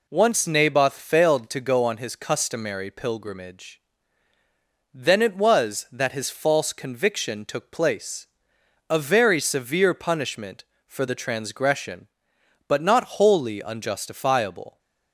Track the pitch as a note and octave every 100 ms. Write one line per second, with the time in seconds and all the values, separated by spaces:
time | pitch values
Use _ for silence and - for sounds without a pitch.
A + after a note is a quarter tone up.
0 | _ D3+ A3+ A3+ - D3+ D3+ C#3+ C#3 -
1 | - D#3+ E3+ C#3 A2 C#3+ B2 B2+ A#2+ A2
2 | A#2+ - - D3+ - A#2+ A2 G2 G2 -
3 | B2 A2+ G#2 F#2+ F#2 F2+ - - _ _
4 | _ _ _ _ _ _ _ _ _ C3
5 | B2+ G3 A3+ F#3 G#3+ G3 A2+ G2+ - B2
6 | C3 C3 A#2+ - D#3 D#3 D3+ - C#3 A#2+
7 | G3 - - G#2+ G#2+ B2 _ - D#3+ G2+
8 | - - - _ _ _ _ _ _ D#3+
9 | C#3 G#3 A#3+ E3 - C#3 A#2+ E3+ F#3+ -
10 | - E3 B2+ - G2+ - _ _ _ -
11 | B2+ B2 - A2+ G#2+ - C3+ C#3+ - F2+
12 | - _ _ _ _ _ _ C#3+ E3+ A#3+
13 | - - G#3 F#3+ A#2+ G2+ F#2+ A2+ G#2+ G2
14 | - G#2 C3+ C3 G2+ F2+ - _ _ _
15 | _